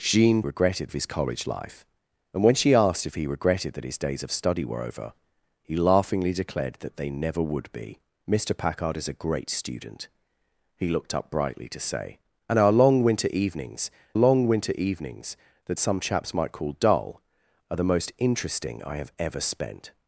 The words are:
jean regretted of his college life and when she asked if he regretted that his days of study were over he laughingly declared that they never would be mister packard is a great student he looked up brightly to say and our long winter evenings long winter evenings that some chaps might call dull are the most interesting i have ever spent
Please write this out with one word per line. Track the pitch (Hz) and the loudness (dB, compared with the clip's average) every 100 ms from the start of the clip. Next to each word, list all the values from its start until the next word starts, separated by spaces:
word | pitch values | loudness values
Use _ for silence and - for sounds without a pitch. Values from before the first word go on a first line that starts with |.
jean | - 107 113 113 | 2 4 6 4
regretted | 71 - 90 95 | 0 2 2 2
of | 82 | -6
his | 71 | -6
college | - - 65 60 | -6 -4 -4 -4
life | 65 50 50 - _ _ _ _ _ | -6 -8 -10 -16 _ _ _ _ _
and | 90 | 2
when | 110 | 4
she | 135 147 | 4 4
asked | 123 101 87 | 6 6 2
if | - | -6
he | - 71 | -6 -6
regretted | 71 90 92 - | 0 0 0 -4
that | 67 | -8
his | 64 - | -10 -6
days | 71 67 | -4 -4
of | 67 | -8
study | - 90 90 | -2 -2 -2
were | 62 58 | -4 -6
over | 58 57 53 _ _ _ _ _ | -8 -10 -14 _ _ _ _ _
he | - | -6
laughingly | 80 87 95 95 98 90 | 2 6 6 4 -2 0
declared | 90 95 - 65 - | -2 -4 -4 -6 -8
that | - | -14
they | - 71 | -8 -6
never | 69 80 80 | -4 -4 -2
would | 80 73 - | -2 -2 -6
be | 58 55 - _ _ | -14 -14 -16 _ _
mister | - 107 - | -2 -2 0
packard | - 85 80 82 | -2 -2 -2 -4
is | 78 76 | -4 -8
a | 71 | -6
great | 82 73 - | -4 -4 -4
student | - - 58 55 52 - _ _ _ _ _ _ _ | -8 -8 -10 -12 -14 -18 _ _ _ _ _ _ _
he | 87 | -2
looked | 82 - | -2 -2
up | 73 - | -6 -2
brightly | 76 71 - 60 | -2 -2 -4 -12
to | 69 | -10
say | - 62 50 - _ _ - | -8 -8 -8 -14 _ _ 0
and | 113 | 6
our | 104 | 6
long | 110 135 131 | 8 6 6
winter | 117 110 - | 4 2 0
evenings | 90 98 73 62 58 - _ _ | 0 -2 -4 -10 -10 -12 _ _
long | 107 120 131 120 | 4 4 6 4
winter | 110 - - | 2 0 -2
evenings | 95 92 67 55 - - _ _ - | -2 -4 -8 -12 -14 -16 _ _ -8
that | 90 | -2
some | - 95 | 0 -2
chaps | - 95 - | 0 -2 -2
might | - 80 | -4 -4
call | - 76 73 | -4 -8 2
dull | 110 80 50 - _ _ _ _ _ | 4 4 0 -14 _ _ _ _ _
are | 87 | -2
the | |
most | 90 87 - _ | 2 0 -2 _
interesting | 127 120 80 - 65 57 | 0 0 -4 -8 -8 -10
i | - | -10
have | 73 71 - | -8 -10 -6
ever | 82 69 | -6 -4
spent | - - 62 50 - _ | -6 -6 -8 -10 -20 _